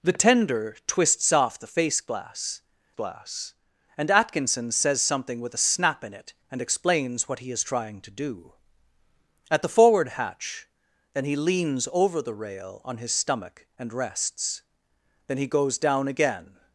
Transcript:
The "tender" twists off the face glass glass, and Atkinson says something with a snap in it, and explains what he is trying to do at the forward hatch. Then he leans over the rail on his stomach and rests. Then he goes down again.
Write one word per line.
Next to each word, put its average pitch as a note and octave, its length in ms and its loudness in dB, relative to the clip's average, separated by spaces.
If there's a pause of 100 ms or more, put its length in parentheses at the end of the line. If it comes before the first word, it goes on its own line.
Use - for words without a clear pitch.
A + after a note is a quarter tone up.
The F3+ 100 2
"tender" E3 640 4 (100)
twists - 440 2
off C3+ 280 2
the - 80 -16
face E3 340 0
glass - 600 -8 (300)
glass, - 640 -10 (440)
and D3+ 120 -2
Atkinson C3+ 640 0
says C#3+ 300 0
something B2+ 400 -2
with A#2+ 120 -8
a - 40 -6
snap - 460 0
in G2+ 100 -12
it, - 200 -18 (160)
and B2+ 120 -6
explains B2+ 640 0
what C3 120 -6
he B2+ 120 -10
is A#2 120 -4
trying A2 380 -4
to - 80 -20
do G#2+ 440 -8 (1000)
at D3+ 100 2
the D#3+ 60 -4
forward G#3+ 420 8
hatch. - 580 -8 (460)
Then C#3 120 -2
he C#3+ 100 0
leans D3+ 560 0
over F3+ 300 2
the A2+ 120 -6
rail G2 500 -10
on B2+ 140 -8
his A2+ 140 -6
stomach - 540 -4 (120)
and A#2 160 -10
rests. - 680 -6 (680)
Then C3+ 100 -2
he C#3 100 -2
goes C#3 300 2
down C#3 300 2
again. B2+ 480 0 (180)